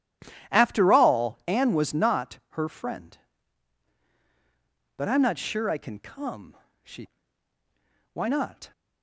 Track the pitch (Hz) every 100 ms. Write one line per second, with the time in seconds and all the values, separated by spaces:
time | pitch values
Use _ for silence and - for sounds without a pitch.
0 | _ _ - - - 208 240 - 185 254
1 | 180 120 117 - - 214 269 160 151 151
2 | 170 170 127 - _ - 156 - 247 -
3 | 82 - _ _ _ _ _ _ _ _
4 | _ _ _ _ _ _ _ _ _ -
5 | 151 269 247 170 - 214 220 156 - 104
6 | - - 277 107 82 - _ _ - -
7 | 110 _ _ _ _ _ _ _ _ _
8 | _ - 214 285 - - - _ _ _